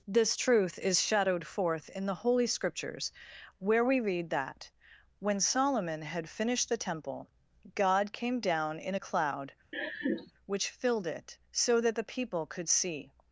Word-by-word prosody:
This 225 +2 +4
truth 215 -8 +3
is 185 -2 +4
shadowed 190 -5 +2
forth 165 -6 -2
in 195 0 -6
the 195 - -1
Holy 245 +4 +2
Scriptures, 235 +1 -2 0.5
where 220 +4 +4
we 265 +1 +4
read 180 -7 -2
that, 135 - -4 0.5
when 205 0 0
Solomon 215 - +2
had 160 +1 -6
finished 240 +8 0
the 235 - +1
Temple, 160 -9 -6 0.5
God 200 +1 +3
came 245 +2 -2
down 160 -6 0
in 185 +3 -4
a - - +1
cloud, 140 -7 -2 0.9
which 200 -1 -1
filled 235 -7 -1
it, 155 - -8
so 235 -1 +4
that 230 -2 +2
the 230 - -2
people 195 -10 -4
could 175 -3 -5
see. 150 -7 +2
195 Hz, 155 wpm, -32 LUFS, 165-230 Hz, 0.9 s, This